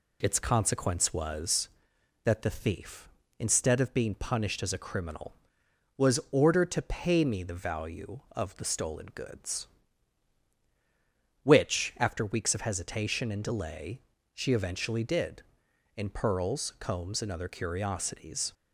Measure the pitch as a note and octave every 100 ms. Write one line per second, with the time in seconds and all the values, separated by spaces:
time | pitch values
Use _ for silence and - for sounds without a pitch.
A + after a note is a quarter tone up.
0 | _ _ G2+ - - A#2 G#2 - - F2
1 | - D#2+ D#2 D#2 E2 - - _ _ _
2 | _ _ - G#2+ A2 - A2+ F2+ - -
3 | - _ _ _ A2+ - C3 B2 B2+ C3
4 | A2+ G2 - A#2 G#2 - - F#2 - G2+
5 | E2+ D#2 - - _ _ _ _ _ -
6 | C3+ B2 - C#3 D3+ F3 F3 - - -
7 | F3 E3+ D3 G2 F2+ E2+ F2+ D#2+ D#2+ E2+
8 | F2 A#2 _ - G2 - - - E2 D#2
9 | - - - - - - - _ _ _
10 | _ _ _ _ _ _ _ _ _ _
11 | _ _ _ _ C3 D3 F#2 - - -
12 | A#2 - G#2+ A#2 - A2+ A#2 F2+ F2+ A2
13 | G#2+ - A#2+ G2+ A#2 A#2 D#2+ D#2 D#2 B2+
14 | _ _ _ - - A#2+ F#2 F2+ - A2+
15 | A2+ E3+ F2 - - _ _ _ _ -
16 | G#2 - A#2 F#2 F2+ C#3+ - - - F2+
17 | F2 G#2 G#2+ E2+ F2+ - F2+ F2+ G2+ F2+
18 | - - D#2 - - - _